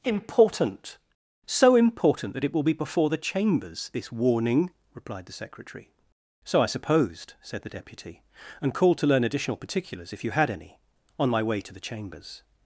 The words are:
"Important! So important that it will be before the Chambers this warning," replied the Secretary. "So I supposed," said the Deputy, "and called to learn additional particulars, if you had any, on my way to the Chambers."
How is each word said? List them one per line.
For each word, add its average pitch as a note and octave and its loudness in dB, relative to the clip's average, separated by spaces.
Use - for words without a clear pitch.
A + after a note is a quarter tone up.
"Important! - 2
So B3+ 6
important A3+ 2
that C3 -4
it C3 -2
will D#3+ 0
be D#3 2
before D#3 0
the D#3 0
Chambers D#3 -2
this - -6
warning," A#2+ 2
replied G2 -12
the - -18
Secretary. - -16
"So - 2
I A#2 6
supposed," B2+ 0
said - -10
the G#2+ -12
Deputy, - -14
"and C3+ -2
called F3+ 2
to D3+ 2
learn C3+ 4
additional A#2 -2
particulars, - -10
if G#2 -10
you A2+ -4
had C#3+ 0
any, E2 -12
on C#3 2
my A2+ 0
way A2 -2
to - -16
the F#2+ -16
Chambers." G#2 -12